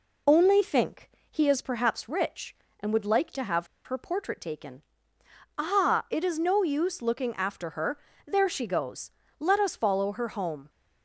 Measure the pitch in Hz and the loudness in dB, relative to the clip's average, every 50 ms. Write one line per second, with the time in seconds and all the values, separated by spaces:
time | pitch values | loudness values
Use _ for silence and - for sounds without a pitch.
0 | _ _ _ _ _ 285 302 330 359 381 403 403 392 - - 262 190 160 - - | _ _ _ _ _ 4 6 6 6 6 6 4 2 2 2 0 0 0 -6 -16
1 | - _ _ _ _ _ _ - 302 285 277 262 - - 240 214 240 233 - - | -20 _ _ _ _ _ _ 0 2 2 2 0 0 -6 -4 0 0 -2 -2 -2
2 | - - 277 392 - - _ - - - _ _ _ _ _ _ - 214 214 220 | -10 -6 -2 -2 -2 -2 _ -12 -16 -16 _ _ _ _ _ _ -4 -2 -2 0
3 | 180 208 214 240 339 - - 269 247 202 180 170 - - _ _ _ - 254 262 | 0 2 0 0 0 -2 -6 -8 -4 -2 -2 -4 -4 -6 _ _ _ -10 -10 -10
4 | - - 349 403 - - - _ - 170 156 - - 139 127 143 _ _ _ _ | -6 -6 -6 -6 -4 -6 -10 _ -8 -10 -10 -8 -10 -16 -16 -16 _ _ _ _
5 | _ _ _ _ _ _ - - - _ _ - 302 349 392 403 359 262 196 160 | _ _ _ _ _ _ -20 -20 -20 _ _ -8 -4 0 2 2 4 4 2 0
6 | - _ - 311 311 370 320 311 330 359 381 415 392 302 285 285 330 370 - - | 0 _ -4 -2 -2 -2 -2 0 0 2 2 2 2 2 0 0 -2 -2 -4 -4
7 | 240 226 233 - 269 240 - - 196 202 - - 175 165 - 165 156 214 294 - | -4 -4 -2 -2 -4 -4 -2 -4 -4 -4 -4 -8 -10 -10 -6 -4 -4 -4 -4 -6
8 | _ _ _ _ _ - 311 392 392 359 - - 254 180 180 160 139 127 107 - | _ _ _ _ _ 0 2 2 2 2 0 -4 -4 0 0 -2 -2 -2 -8 -12
9 | - - _ _ _ _ _ _ 302 339 392 415 415 381 - - - 202 190 196 | -16 -16 _ _ _ _ _ _ 0 0 2 2 2 -2 0 0 0 0 2 2
10 | 196 202 196 233 240 220 - 214 185 170 156 139 139 156 _ _ _ _ _ _ | 0 -2 -2 -4 -6 -6 -4 -4 -4 -4 -4 -6 -12 -20 _ _ _ _ _ _